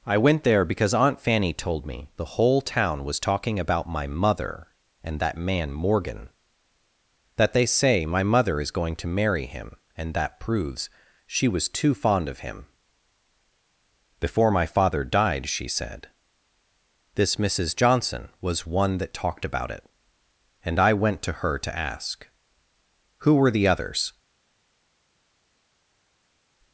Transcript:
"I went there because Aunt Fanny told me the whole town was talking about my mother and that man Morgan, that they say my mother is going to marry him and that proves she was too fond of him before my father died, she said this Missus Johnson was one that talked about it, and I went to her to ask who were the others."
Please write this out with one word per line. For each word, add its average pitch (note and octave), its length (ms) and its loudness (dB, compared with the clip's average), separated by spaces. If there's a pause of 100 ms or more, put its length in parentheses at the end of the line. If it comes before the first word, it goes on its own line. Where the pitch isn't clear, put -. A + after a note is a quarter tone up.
"I G#2 120 2
went D3 260 4
there G#2 220 6
because G2 280 0
Aunt B2 260 2
Fanny G#2+ 340 2
told D#2 320 -4
me C#2+ 300 -10
the - 200 -8
whole B2+ 260 4
town E2 420 -2
was C#2+ 160 -4
talking G2+ 400 -2
about E2+ 280 0
my D2+ 200 -4
mother E2+ 600 -2 (360)
and D#2 160 -6
that D#2+ 180 -2
man E2+ 340 -2
Morgan, D#2+ 580 -2 (1040)
that A2 180 2
they B2 120 4
say A2+ 400 2
my F2+ 180 0
mother G#2 360 2
is D2 120 -4
going E2 260 -2
to - 100 -8
marry F2+ 380 0
him - 320 -12 (180)
and D#2+ 180 -6
that D#2 260 -4
proves E2 500 -4 (380)
she - 200 0
was F#2+ 220 0
too D3 240 0
fond G2 340 2
of C2+ 120 -10
him G#1+ 280 -12 (1500)
before A2 320 2
my F2+ 160 2
father F2+ 360 2
died, D2+ 460 0
she - 180 -6
said - 400 -8 (1080)
this G2+ 220 0
Missus G2 360 -2
Johnson A#2+ 560 0 (100)
was F2+ 280 -4
one F#2+ 320 0
that F2 140 -6
talked - 300 -4
about B1 280 -6
it, - 120 -12 (800)
and E2 160 -2
I G2+ 140 6
went G2+ 300 0
to - 100 -4
her D2+ 260 -2
to - 200 -6
ask - 480 -8 (920)
who D3+ 160 4
were C3+ 160 6
the G#2 160 4
others." - 460 0 (2500)